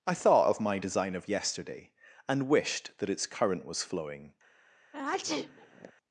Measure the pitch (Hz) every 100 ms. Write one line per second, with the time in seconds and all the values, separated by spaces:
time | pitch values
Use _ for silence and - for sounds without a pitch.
0 | - 175 220 139 76 - 107 98 95 101
1 | 92 90 - 98 - - 80 65 - _
2 | - - - 135 135 143 - - - -
3 | 95 95 - - 107 90 71 82 - 90
4 | 76 71 73 _ _ _ _ _ _ 294
5 | 277 370 - 294 - - - - - _
6 | _